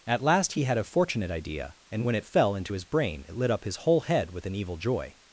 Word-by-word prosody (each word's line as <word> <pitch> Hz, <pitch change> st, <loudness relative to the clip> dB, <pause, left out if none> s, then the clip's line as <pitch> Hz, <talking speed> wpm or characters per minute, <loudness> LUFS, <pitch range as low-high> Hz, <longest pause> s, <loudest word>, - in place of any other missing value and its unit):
At 120 Hz, +2 st, +1 dB
last 175 Hz, +5 st, +5 dB
he 150 Hz, -, 0 dB
had 125 Hz, -4 st, +2 dB
a -, -, -1 dB
fortunate 120 Hz, -, +1 dB
idea, 80 Hz, -4 st, -7 dB, 0.2 s
and 110 Hz, +1 st, -2 dB
when 120 Hz, -1 st, +1 dB
it 105 Hz, -, -2 dB
fell 100 Hz, -1 st, +4 dB
into 95 Hz, +1 st, -5 dB
his 95 Hz, -2 st, -5 dB
brain 90 Hz, -, -1 dB
it -, -, -14 dB
lit 125 Hz, 0 st, +1 dB
up 105 Hz, -, -1 dB
his 95 Hz, -4 st, -5 dB
whole 165 Hz, -1 st, +5 dB
head 160 Hz, -, 0 dB
with 90 Hz, +1 st, -10 dB
an 95 Hz, 0 st, -5 dB
evil 95 Hz, -4 st, -5 dB
joy. 80 Hz, -, -3 dB
105 Hz, 270 wpm, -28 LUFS, 90-135 Hz, 0.2 s, last